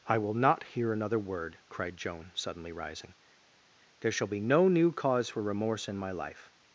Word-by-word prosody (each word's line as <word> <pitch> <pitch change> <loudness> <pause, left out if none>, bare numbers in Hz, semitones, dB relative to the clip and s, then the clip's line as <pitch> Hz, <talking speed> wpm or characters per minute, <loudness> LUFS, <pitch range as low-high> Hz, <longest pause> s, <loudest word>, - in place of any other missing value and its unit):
"I 115 - +4
will 105 -1 -1
not 125 +4 +5
hear 120 -2 -2
another 110 +1 0
word," 90 -5 -7
cried 90 -1 -6
Joan, 85 +1 -8
suddenly 85 0 -5
rising; - - -10 0.8
"there 115 - +1
shall 110 - 0
be 105 0 -4
no 145 - +6
new 170 -2 +6
cause 125 -5 +1
for 110 - -4
remorse 105 +1 -2
in 100 -2 -6
my 95 -1 -5
life. 85 - -9
105 Hz, 185 wpm, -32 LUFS, 95-115 Hz, 0.8 s, no